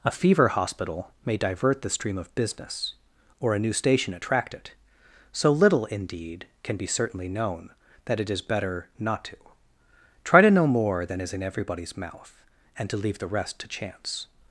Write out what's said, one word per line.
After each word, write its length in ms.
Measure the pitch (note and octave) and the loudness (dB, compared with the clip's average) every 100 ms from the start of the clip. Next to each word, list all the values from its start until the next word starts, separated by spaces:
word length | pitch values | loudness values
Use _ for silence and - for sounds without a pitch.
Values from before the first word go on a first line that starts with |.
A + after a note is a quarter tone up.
A 80 | - | -2
fever 380 | - F#3 F#3 A#2+ | 2 4 6 4
hospital 640 | G#2 F#2 - F2+ E2 - _ | 2 -2 -4 -6 -6 -10 _
may 120 | - G#2+ | -4 -2
divert 440 | G2 F#2 C3 C3+ | -2 0 0 0
the 60 | G2 | -4
stream 280 | - G#2+ F#2+ | -4 -4 -6
of 160 | E2+ | -6
business, 640 | - A2+ - - - - - _ _ _ _ | -4 -4 -6 -12 -10 -10 -12 _ _ _ _
or 140 | A#2+ | 0
a 60 | G#2 | 0
new 140 | A2 | 0
station 400 | G#2 C#3 C3 - | 0 2 2 0
attract 400 | F2 - C3 - | -8 -2 -2 -2
it; 200 | - - _ _ _ _ _ _ | -16 -18 _ _ _ _ _ _
so 200 | - D3+ | 0 2
little, 340 | D3 G3+ D#3 | 6 4 4
indeed, 640 | G#2+ G2+ F#2 F2 E2 F2 - _ | 0 -6 -6 -8 -10 -12 -16 _
can 120 | - | -8
be 120 | G#2+ F#2 | -6 -4
certainly 400 | - A#2 F#2+ F2+ | -2 -4 -4 -8
known, 420 | G2 A2 E2+ F2+ _ _ - | -4 -4 -6 -12 _ _ -16
that 140 | - A2 | -4 -2
it 100 | G#2 | 0
is 120 | F#2+ | -4
better 480 | - G#2+ G2 F2+ - - | -2 -2 -2 -6 -10 -6
not 260 | A2 A2 | -4 -4
to 120 | - - - _ _ _ _ _ _ _ | -8 -18 -20 _ _ _ _ _ _ _
try 180 | - E3+ | 8 8
to 100 | G#3 | 10
know 160 | F#3+ D#3 | 8 6
more 380 | A#2+ G#2 F2+ | 4 2 0
than 160 | F2 F#2 | -2 -6
is 120 | F2+ | -6
in 100 | F#2+ | -4
everybody's 540 | F#2+ - G2 F2 E2+ - | -4 -4 -4 -6 -8 -10
mouth, 360 | E2+ - - _ _ _ _ - | -12 -12 -20 _ _ _ _ -8
and 120 | G#2 | -4
to 80 | G#2 | -2
leave 220 | G#2 G2 | -2 -4
the 80 | F2+ | -4
rest 320 | G2+ F2+ - | -4 -4 -10
to 80 | - | -12
chance. 600 | - G2 - - - - _ _ | -10 -10 -10 -10 -10 -12 _ _